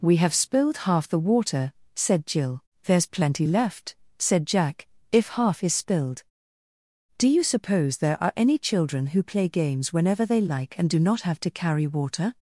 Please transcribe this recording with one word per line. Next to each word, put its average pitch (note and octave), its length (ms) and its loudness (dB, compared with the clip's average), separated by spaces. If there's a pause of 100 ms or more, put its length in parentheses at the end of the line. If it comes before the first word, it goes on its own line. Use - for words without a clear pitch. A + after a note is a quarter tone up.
"We E3+ 140 4
have E3+ 180 2
spilled C#4+ 440 0
half E3+ 300 0
the E3+ 120 -2
water," E3 540 0 (200)
said E3+ 320 0
Jill. C3 380 -4 (220)
"There's F3+ 200 2
plenty D3+ 400 -2
left," F#3 520 -2 (220)
said E3+ 280 0
Jack, E3 420 -2 (240)
"if A3+ 180 4
half A3+ 320 -2
is F3 120 0
spilled." C#3 500 -4 (960)
"Do B3+ 100 4
you D#4+ 160 4
suppose F3+ 540 0
there D3+ 260 0
are F3+ 100 0
any C4 240 2
children C#3+ 500 -2
who F#3 140 0
play F#3+ 280 -2
games C#3 420 -2
whenever F#3 320 2
they A3+ 160 0
like C#3+ 380 -4
and F3 120 0
do E3 80 2
not G3 240 2
have E3+ 200 -4
to F3+ 80 -4
carry D3+ 360 -2
water?" D3 480 -4 (200)